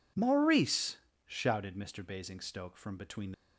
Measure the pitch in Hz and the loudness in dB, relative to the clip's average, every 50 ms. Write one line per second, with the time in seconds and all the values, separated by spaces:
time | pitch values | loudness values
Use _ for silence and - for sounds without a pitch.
0 | _ _ _ 185 220 254 277 285 294 320 320 262 147 - - - - - - - | _ _ _ 0 4 4 6 6 6 6 6 6 4 4 0 -2 -2 -4 -8 -12
1 | _ _ _ _ _ _ - - - 127 110 104 98 98 90 98 101 - - - | _ _ _ _ _ _ -10 0 2 2 2 2 -2 -6 -6 -8 -8 -8 -8 -12
2 | 92 87 98 95 90 - 95 92 - - - 98 92 90 _ - - 107 98 87 | -10 -8 -8 -10 -8 -10 -10 -10 -12 -10 -10 -10 -10 -10 _ -12 -10 -10 -8 -8
3 | - - - 113 101 95 95 _ _ _ _ | -10 -10 -8 -8 -8 -8 -8 _ _ _ _